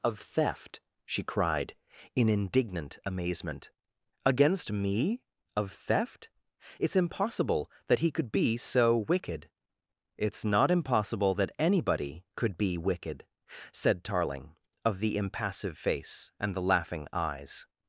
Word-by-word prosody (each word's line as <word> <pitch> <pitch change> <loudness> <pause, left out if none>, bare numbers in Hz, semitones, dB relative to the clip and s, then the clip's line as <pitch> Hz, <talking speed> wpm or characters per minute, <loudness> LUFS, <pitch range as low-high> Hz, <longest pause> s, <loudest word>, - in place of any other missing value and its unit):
"Of 115 -4 0
theft?" - - -2 0.2
she - - -1
cried - - -1 0.4
in 120 -3 +5
indignant 100 - 0
amazement. 90 -3 -4 0.6
"Against 145 - +4
me? 105 - 0 0.3
Of 105 -2 -1
theft? - - -2 0.5
It's - - +1
impossible 190 +4 +1 0.2
that - - +5
he 165 - +2
could 145 -7 -3
be 115 +2 +2
so 120 -1 +4
wicked!" 105 - -2 0.7
"It's 105 +1 -2
not 105 +10 +5
impossible 115 - +2
that 100 0 0
anybody 155 - +1
could 110 -8 -1
be 95 -3 0
wicked," 90 +1 -3 0.5
said 90 - +3
Tarling 85 -10 -3 0.3
of 110 -4 +1
the 110 0 0
impassive 100 -3 -2
face - - +1
and 100 -2 -2
the 95 - -2
laughing 85 -4 +1
eyes. - - -3
105 Hz, 125 wpm, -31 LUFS, 95-125 Hz, 0.7 s, in